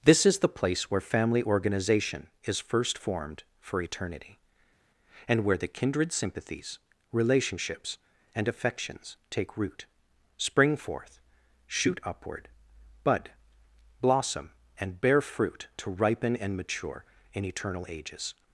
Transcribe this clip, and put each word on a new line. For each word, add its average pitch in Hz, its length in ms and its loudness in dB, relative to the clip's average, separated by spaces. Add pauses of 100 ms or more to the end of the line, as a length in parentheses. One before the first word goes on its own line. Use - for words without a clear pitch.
This 156 220 8
is 196 140 6
the - 100 2
place - 400 -2
where 98 120 0
family 113 420 2
organization 101 800 0 (200)
is 101 120 -4
first - 400 -2
formed 78 460 -6 (160)
for 92 240 -4
eternity; - 560 -10 (880)
and 110 200 2
where 98 100 6
the - 100 -4
kindred 147 460 0
sympathies, - 680 -8 (320)
relationships, 113 880 0 (380)
and 104 120 0
affections - 680 -4 (140)
take - 260 -4
root, 101 300 -4 (500)
spring 143 400 4
forth, - 460 -12 (440)
shoot - 380 0
upward, - 440 -10 (540)
bud, 110 280 0 (720)
blossom, 127 480 0 (260)
and 92 240 -6
bear 135 220 4
fruit - 460 -4 (100)
to - 120 -8
ripen 110 460 0
and 98 180 -4
mature 87 520 -6 (260)
in 101 140 -4
eternal 92 420 -6
ages. 78 460 -10 (200)